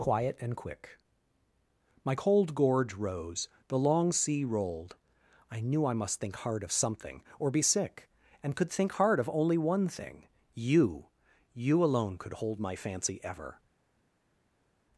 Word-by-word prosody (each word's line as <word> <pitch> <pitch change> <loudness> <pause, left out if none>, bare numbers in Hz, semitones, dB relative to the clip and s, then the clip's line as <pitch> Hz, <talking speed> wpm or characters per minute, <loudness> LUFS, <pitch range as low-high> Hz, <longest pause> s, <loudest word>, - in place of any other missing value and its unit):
Quiet 115 +5 +1
and 120 0 -5
quick - - -13 1.1
My 135 - 0
cold 200 +3 +3
gorge 130 -5 +3
rose; 90 -4 -5 0.2
the 135 - -3
long 165 +5 +4
sea 150 -3 +2
rolled; 90 -8 -4 0.6
I 115 -1 -8
knew 145 +6 +1
I 125 - 0
must 105 -4 -2
think 100 -3 -7
hard 110 -3 -4
of - - -8
something, 110 -1 -1 0.2
or 145 - 0
be 155 +2 +1
sick; 195 +4 +2 0.3
And 145 -1 -4
could 180 -3 0
think 195 +1 0
hard 205 +2 +4
of - - -4
only 160 +2 +2
one 180 +4 +2
thing 165 - -11 0.3
YOU! 115 - +2 0.5
You, 140 +8 +2
alone 120 - +2
could - - -12
hold 110 -1 -5
my 95 -4 -4
fancy 95 -1 -4
ever! - - -11
130 Hz, 150 wpm, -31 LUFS, 105-160 Hz, 1.1 s, long